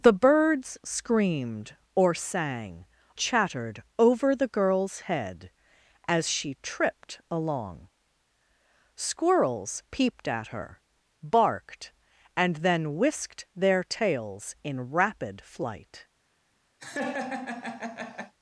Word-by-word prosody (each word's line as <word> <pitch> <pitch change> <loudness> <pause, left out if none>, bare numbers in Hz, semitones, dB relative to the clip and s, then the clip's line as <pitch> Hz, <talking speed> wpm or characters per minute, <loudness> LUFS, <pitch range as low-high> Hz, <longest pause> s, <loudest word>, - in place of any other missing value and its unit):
The 240 -2 +11
birds 290 +5 +5
screamed 135 - -1 0.2
or 185 -3 +5
sang 120 - -4 0.3
chattered 115 -4 0
over 245 +4 +6
the 270 -2 0
girl's 190 -2 +1
head 95 - -5 0.6
as 165 -2 +2
she 140 -4 -1
tripped - - -3
along. 145 - -4 1.1
Squirrels 355 +3 +1
peeped 255 -4 0
at 115 -1 -3
her, - - -11 0.4
barked, 225 +9 +1 0.4
and 180 -2 +3
then 160 -3 +1
whisked 290 - -1
their 190 0 +3
tails 110 - -2
in 130 -3 -6
rapid 185 +6 0
flight. - - -10
175 Hz, 90 wpm, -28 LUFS, -, 1.1 s, The